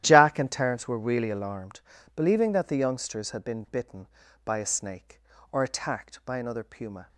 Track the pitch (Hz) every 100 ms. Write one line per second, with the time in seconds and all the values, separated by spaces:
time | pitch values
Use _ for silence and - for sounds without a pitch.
0 | - 151 151 - 135 - 127 120 - 117
1 | 113 120 113 101 101 98 95 - _ -
2 | - - 160 214 226 196 170 143 131 131
3 | - 110 104 110 120 113 104 127 - 95
4 | 92 - - _ - 110 101 - 101 92
5 | _ - _ - - 135 131 - - 113
6 | - - - 127 120 117 110 - 113 95
7 | 95